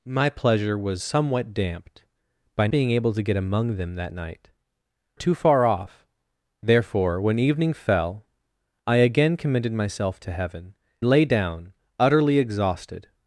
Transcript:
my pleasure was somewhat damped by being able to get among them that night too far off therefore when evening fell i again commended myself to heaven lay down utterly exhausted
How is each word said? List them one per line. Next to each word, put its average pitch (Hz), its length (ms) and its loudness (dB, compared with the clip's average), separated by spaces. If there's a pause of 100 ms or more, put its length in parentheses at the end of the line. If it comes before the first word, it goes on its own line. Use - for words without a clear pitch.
my 131 260 0
pleasure 107 480 0
was 98 240 -4
somewhat 127 520 -2
damped 90 520 -6 (500)
by 107 140 2
being 131 220 2
able 117 220 0
to 110 80 -2
get 104 160 0
among 101 400 -2
them 90 180 -6
that 87 160 -8
night 85 380 -12 (640)
too 175 220 -2
far 139 300 4
off 95 380 -4 (600)
therefore 101 580 2
when 107 160 2
evening 151 340 0
fell 95 540 -2 (600)
i 117 80 2
again 135 400 4
commended 123 360 -2
myself 101 500 -4
to 92 100 -10
heaven 90 420 -8 (300)
lay 143 220 4
down 90 480 -2 (240)
utterly 143 400 4
exhausted 101 720 -4 (180)